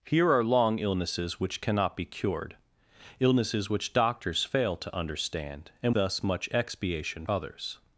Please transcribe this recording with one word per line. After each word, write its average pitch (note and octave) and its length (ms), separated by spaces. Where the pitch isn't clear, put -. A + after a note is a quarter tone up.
Here E3+ 260
are B2 120
long A2+ 360
illnesses F2+ 600
which - 220
cannot G#2 340
be F2+ 100
cured, D#2+ 520
illnesses A#2+ 500
which G#2 240
doctors A#2 500
fail A#2 340
to - 180
understand, D#2 760
and A#2+ 140
thus G2 280
much F#2+ 300
expiation F2 800
others. - 480